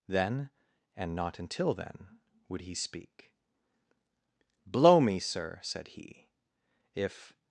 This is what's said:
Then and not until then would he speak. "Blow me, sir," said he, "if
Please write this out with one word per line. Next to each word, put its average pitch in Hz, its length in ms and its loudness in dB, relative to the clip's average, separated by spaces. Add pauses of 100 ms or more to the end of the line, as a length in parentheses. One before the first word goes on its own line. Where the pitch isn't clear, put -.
Then 104 420 0 (460)
and 85 200 -6
not 85 240 -4
until 131 360 -2
then 92 440 -14 (300)
would 120 120 -6
he 90 120 -12
speak. - 640 -12 (1300)
"Blow 151 340 8
me, 101 200 4
sir," 87 420 -8
said - 280 -10
he, - 400 -18 (680)
"if - 400 -6 (160)